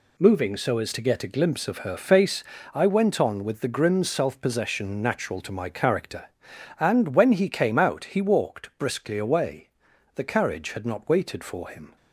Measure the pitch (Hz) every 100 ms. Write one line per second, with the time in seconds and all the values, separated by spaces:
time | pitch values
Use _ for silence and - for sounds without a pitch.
0 | _ _ 185 196 107 104 - 113 110 -
1 | 117 110 98 123 170 143 - 92 101 90
2 | - 190 196 - - - - 143 196 202
3 | 220 - 127 104 101 107 127 120 170 185
4 | 175 - 135 - 131 117 104 - 98 101
5 | 117 - - 92 - 95 90 - 131 95
6 | - - - _ - - - - 160 240
7 | 180 135 254 185 190 - 120 120 180 -
8 | - 196 196 185 - - - _ 139 -
9 | - 104 107 165 113 76 _ _ _ _
10 | _ - 135 220 160 78 78 110 113 107
11 | - 175 - 87 - 90 85 - 78 _
12 | _